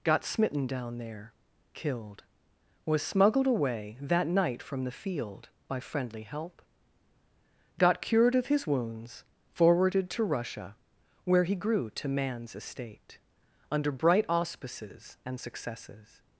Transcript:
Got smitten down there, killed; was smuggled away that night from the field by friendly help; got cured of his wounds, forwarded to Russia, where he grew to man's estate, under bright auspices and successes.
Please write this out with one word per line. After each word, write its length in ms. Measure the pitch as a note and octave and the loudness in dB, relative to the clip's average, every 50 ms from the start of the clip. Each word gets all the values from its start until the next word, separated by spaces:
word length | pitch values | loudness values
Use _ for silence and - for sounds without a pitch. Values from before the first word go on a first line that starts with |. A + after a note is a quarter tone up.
| _ | _
Got 200 | - D3+ C#3 - | 2 2 2 0
smitten 400 | - - - A3 - C#3 D3 C3+ | -2 0 2 2 2 2 -2 -2
down 320 | B2 C3+ B2+ B2 A#2+ A#2+ | -2 -4 -4 -4 -6 -6
there, 380 | A#2+ A#2 A2+ A2 G#2 A2 A#2 _ _ _ _ _ _ _ _ _ | -6 -8 -8 -8 -10 -14 -16 _ _ _ _ _ _ _ _ _
killed; 500 | - - D3+ C3 A#2 A2 G#2 G2+ - _ _ _ _ _ _ _ _ _ _ _ _ _ | -4 -4 -2 -2 -2 -6 -12 -14 -16 _ _ _ _ _ _ _ _ _ _ _ _ _
was 180 | D#3+ D#3 D3 | 0 0 0
smuggled 440 | - - - G3 F#3+ A3 G#3+ C4+ C4 | 0 0 6 6 6 8 8 4 4
away 520 | C4+ B3 F#3 D3 C3 A#2+ A2 G#2 G#2 A2+ B2 | 4 4 4 2 0 0 -2 -6 -8 -10 -10
that 260 | C#3+ C#3 E3+ F3 E3+ | -2 2 2 2 2
night 360 | D3+ F3 G3 F#3 C#3 A#2+ A#2+ | 2 2 2 2 2 -2 -4
from 220 | - - C#3 C3 B2+ | -8 -6 -4 -4 -4
the 60 | B2+ | -4
field 600 | - - - F#3+ F#3 D#3 A#2 G#2 G2 - - - _ _ _ _ | -6 -6 -8 -4 -4 -4 -4 -4 -8 -12 -16 -20 _ _ _ _
by 100 | - D#3+ | -6 -6
friendly 440 | - - - D3 B2+ A#2 G#2+ A2 | -6 -4 -4 -4 -4 -4 -8 -10
help; 400 | A2 - D3 D3+ D#3+ F3+ _ - _ _ _ _ _ _ _ _ _ _ _ _ _ _ _ _ _ _ _ _ _ _ _ - | -10 -8 -8 -8 -8 -8 _ -20 _ _ _ _ _ _ _ _ _ _ _ _ _ _ _ _ _ _ _ _ _ _ _ 2
got 220 | F#3 F3 F3 - | 2 2 2 2
cured 340 | - - A3+ A3+ A#3 B3 A#3+ | -2 2 4 6 6 6 4
of 120 | B3+ B3 | 2 2
his 220 | - C#4+ C#4+ - | 2 0 0 2
wounds, 580 | D#3 C#3+ C3 A#2+ A2+ A2+ A2 A2+ A#2 - - - _ _ _ _ _ | 0 0 0 0 -4 -6 -10 -12 -14 -16 -18 -20 _ _ _ _ _
forwarded 580 | _ - E3+ E3+ E3+ F3 F#3 F#3 F#3 F#3+ F#3 F#3 | _ 4 6 6 6 6 4 2 2 0 -2 0
to 140 | - - A3 | -2 -2 0
Russia, 520 | F#3 D3 A#2+ A#2+ - - A2+ F#2 F#2+ G#2+ _ _ _ _ _ _ _ _ _ _ | 0 0 -2 -2 -6 -8 -10 -10 -12 -14 _ _ _ _ _ _ _ _ _ _
where 200 | F3+ F3+ F3+ F3 | 4 4 4 4
he 120 | E3 G3+ | 2 0
grew 340 | F3+ F3+ G#3+ A3+ F#3 B2 A2 | -2 0 0 0 0 0 -2
to 180 | _ - - C#3 | _ -6 -4 -2
man's 460 | C#3 C#3 C3+ C3+ B2 A#2+ A#2 A#2 - | 0 0 -2 -2 -4 -6 -8 -10 -10
estate, 640 | G#2+ - - - - B2 A2+ - - _ - - - _ _ _ _ _ _ _ _ _ _ | -12 -12 -10 -10 -10 -10 -10 -12 -18 _ -20 -20 -20 _ _ _ _ _ _ _ _ _ _
under 180 | D3+ D3+ C#3 D3 | -4 0 0 -2
bright 340 | C#3 B2 - E3 F3+ G#3 G#3 - | -2 2 4 6 6 6 4 2
auspices 920 | E3+ E3+ F3 - - - - B2+ - - A2 G2 - - - - - _ _ | 0 0 0 -2 -6 -10 -12 -12 -10 -10 -12 -12 -12 -16 -18 -20 -20 _ _
and 140 | C3 B2+ | -8 -8
successes. 840 | A#2+ - A#2+ - - - A#2+ A2 - - - G#2 G#2+ G#2 _ - _ _ _ _ | -6 -8 -10 -12 -8 -10 -10 -10 -10 -14 -16 -18 -18 -20 _ -20 _ _ _ _